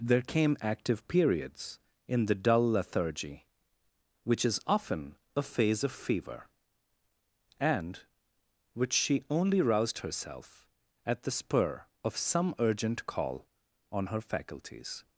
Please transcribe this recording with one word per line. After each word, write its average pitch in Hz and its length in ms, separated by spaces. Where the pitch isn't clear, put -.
There 123 200
came 156 380
active 110 460
periods 95 720
in 123 180
the 107 80
dull 117 340
lethargy 82 800
which 120 200
is 117 220
often 85 500
a 143 80
phase 107 400
of - 80
fever, 76 560
and 101 400
which 123 200
she 135 360
only 185 320
roused 113 380
herself - 680
at 120 180
the 131 80
spur 87 540
of 113 140
some 175 400
urgent 113 480
call 65 400
on 98 160
her 110 160
faculties. - 840